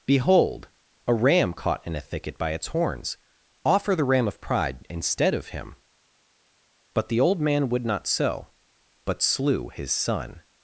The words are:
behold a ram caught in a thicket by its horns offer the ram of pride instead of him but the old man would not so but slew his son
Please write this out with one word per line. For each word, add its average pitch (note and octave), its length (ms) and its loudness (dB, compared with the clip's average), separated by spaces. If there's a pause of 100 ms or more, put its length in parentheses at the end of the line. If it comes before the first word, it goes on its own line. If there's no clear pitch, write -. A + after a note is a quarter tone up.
behold C3 640 4 (380)
a B2 60 4
ram A#2+ 400 4
caught - 320 -2
in E2+ 100 -4
a D2 60 -4
thicket D#2+ 360 -8
by D#2+ 140 -2
its D#2+ 160 -6
horns G#2+ 500 -4 (460)
offer F#3+ 320 2
the D#3+ 80 0
ram C3 240 4
of - 140 -6
pride D2+ 480 -4
instead G#2+ 440 -2
of F#2 160 -6
him G#1+ 260 -10 (1200)
but A2 140 -2
the A#2 120 0
old E3+ 200 2
man D3 300 0
would B2 160 -2
not G#2+ 220 -4
so - 400 -2 (580)
but F#2 160 -2
slew G#2 480 0
his C#2 220 -8
son E2+ 500 -4 (220)